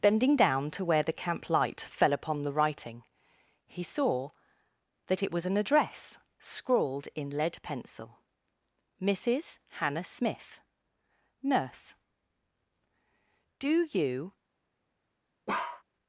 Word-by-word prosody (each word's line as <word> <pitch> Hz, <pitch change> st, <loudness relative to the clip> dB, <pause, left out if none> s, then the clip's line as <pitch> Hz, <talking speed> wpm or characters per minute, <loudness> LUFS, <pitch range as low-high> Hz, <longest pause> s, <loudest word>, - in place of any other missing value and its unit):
Bending 220 Hz, +8 st, +6 dB
down 140 Hz, -, +4 dB
to 190 Hz, +4 st, -2 dB
where 160 Hz, -3 st, +4 dB
the 160 Hz, -, -3 dB
camp 170 Hz, -1 st, -3 dB
light -, -, +2 dB
fell -, -, +3 dB
upon 145 Hz, +1 st, -1 dB
the 145 Hz, 0 st, -2 dB
writing, 140 Hz, -6 st, 0 dB, 0.6 s
he 175 Hz, -, -7 dB
saw 175 Hz, -, 0 dB, 0.8 s
that 185 Hz, +1 st, +1 dB
it 195 Hz, -, 0 dB
was 170 Hz, +1 st, -2 dB
an 190 Hz, +2 st, +1 dB
address, 280 Hz, +9 st, +2 dB, 0.2 s
scrawled 140 Hz, -, 0 dB
in 145 Hz, -2 st, -5 dB
lead 150 Hz, +4 st, -1 dB
pencil: -, -, -8 dB, 0.8 s
"Missus 220 Hz, -, 0 dB, 0.2 s
Hannah -, -, -1 dB
Smith; -, -, -3 dB, 0.8 s
Nurse." 275 Hz, -2 st, 0 dB, 1.7 s
"Do 315 Hz, +5 st, +3 dB
you 155 Hz, -, -2 dB
175 Hz, 105 wpm, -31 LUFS, 145-240 Hz, 1.7 s, Bending